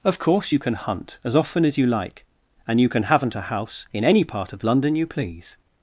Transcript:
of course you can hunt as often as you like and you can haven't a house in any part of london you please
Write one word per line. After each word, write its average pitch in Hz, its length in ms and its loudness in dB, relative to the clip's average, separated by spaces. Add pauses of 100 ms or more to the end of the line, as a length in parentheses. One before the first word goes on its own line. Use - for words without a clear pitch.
of 190 140 2
course 185 360 0
you 143 80 2
can 120 160 -2
hunt - 500 -8
as 123 100 -2
often 160 300 2
as 147 120 2
you 135 80 2
like 107 400 -2 (420)
and 113 120 2
you 123 100 6
can 117 140 0
haven't 147 320 2
a 107 60 -6
house 107 520 -8
in 107 120 -2
any 190 180 6
part 98 300 -6
of 98 100 -12
london 135 320 2
you 160 120 -2
please 87 500 -10 (260)